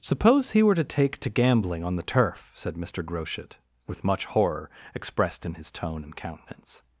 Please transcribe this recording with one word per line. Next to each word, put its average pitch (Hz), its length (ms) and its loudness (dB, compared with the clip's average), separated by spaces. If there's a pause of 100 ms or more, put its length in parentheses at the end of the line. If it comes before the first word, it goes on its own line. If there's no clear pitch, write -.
"Suppose 254 480 4
he 220 120 6
were 208 100 6
to 170 100 2
take - 360 0
to - 100 -4
gambling 107 540 2
on 90 120 0
the 85 80 -2
turf," - 520 0
said 80 200 -6
Mister 85 280 -6
Groschut, 82 540 -8 (280)
with - 180 -8
much 95 220 0
horror 80 460 0 (240)
expressed - 500 -2
in 85 80 -4
his 80 160 -10
tone 80 340 -6
and 76 120 -14
countenance. - 640 -12 (200)